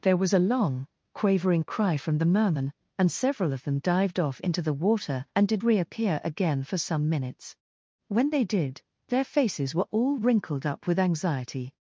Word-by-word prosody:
There 185 -1 +4
was 190 +1 +1
a 190 - +6
long, 180 - +1 0.3
quavering 185 -4 +2
cry 190 +1 0
from 150 +2 -1
the 165 - +1
mermen, 170 -7 +2 0.2
and 185 -3 +4
several 230 - 0
of 130 -1 -7
them 140 -1 -1
dived 180 +4 +1
off 140 -7 -1
into 175 -1 -1
the 155 -2 -1
water 150 - 0
and 200 +1 +5
did 215 0 -1
reappear 215 -5 +1
again 155 -4 -1
for 140 +7 -4
some 155 -2 -1
minutes; 135 -5 -5 0.5
when 245 +8 +2
they 290 -5 +1
did, 165 -10 -2 0.3
their 260 +2 +1
faces 175 - 0
were 185 - +1
all 255 +6 +1
wrinkled 215 - 0
up 145 -2 -4
with 175 +1 +2
anxiety. 145 -8 -1
175 Hz, 180 wpm, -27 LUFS, 145-205 Hz, 0.5 s, a